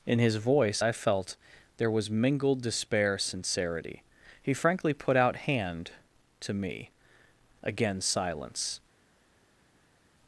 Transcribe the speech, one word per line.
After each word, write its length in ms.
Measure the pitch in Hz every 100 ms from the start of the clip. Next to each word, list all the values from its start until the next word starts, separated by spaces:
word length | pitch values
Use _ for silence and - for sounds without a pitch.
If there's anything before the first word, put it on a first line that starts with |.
In 140 | - 120
his 180 | 117 110
voice 460 | 113 143 110 104
I 100 | 110
felt 440 | - 117 98 92 - - - _ -
there 140 | 117
was 200 | 110 104
mingled 520 | 110 127 143 139 131
despair 560 | 120 - - 107 104 98
sincerity. 840 | - 95 92 - 87 82 - - _ _ - -
He 100 | -
frankly 400 | 135 165 185 160
put 240 | 139 - 127
out 180 | 127
hand 560 | - - 131 92 82 85 - _ _ _ _
to 120 | -
me. 380 | 101 95 55 - _ _ _ _ _ _ _
Again 380 | - 104 110 95
silence. 800 | - 110 92 78 62 - - - _ _ _ _ _ _ _ _ _ _ _ _ _ _